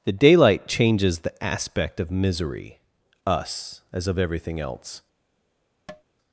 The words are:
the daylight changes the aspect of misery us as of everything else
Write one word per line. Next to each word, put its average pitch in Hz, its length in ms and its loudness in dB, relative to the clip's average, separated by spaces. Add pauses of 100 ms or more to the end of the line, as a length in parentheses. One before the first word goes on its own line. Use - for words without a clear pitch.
the 113 80 -2
daylight 139 560 6
changes 98 520 2
the - 240 -10
aspect - 560 -6
of 85 100 -6
misery 82 720 -4 (480)
us - 540 -6 (100)
as 92 160 -6
of 90 100 -2
everything 82 400 -4
else 65 440 -12 (1300)